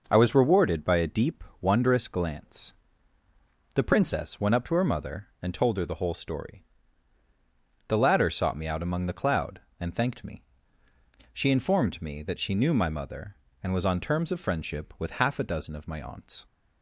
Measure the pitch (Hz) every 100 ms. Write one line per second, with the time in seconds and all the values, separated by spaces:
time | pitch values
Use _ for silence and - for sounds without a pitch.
0 | - 107 117 139 131 190 139 80 76 87
1 | 85 - 139 - - _ 90 107 123 123
2 | - 92 85 73 - - - _ _ _
3 | _ _ _ _ _ _ _ - - 262
4 | 185 78 78 - 101 120 - 170 190 80
5 | 71 78 - _ 92 - 123 95 82 87
6 | 90 82 - 76 - - _ _ _ _
7 | _ _ _ _ _ _ _ _ - 107
8 | 131 185 90 - 80 73 80 80 85 90
9 | 90 - 139 117 65 - _ _ 87 -
10 | 123 - - - _ _ _ _ _ _
11 | _ _ - - 139 131 - 190 110 -
12 | 80 73 76 87 - 98 143 139 85 78
13 | 69 67 98 - _ _ 92 92 92 90
14 | - 156 170 - - 85 - 76 78 -
15 | 82 - 131 - 123 82 73 73 78 78
16 | 65 - - - - _ _ _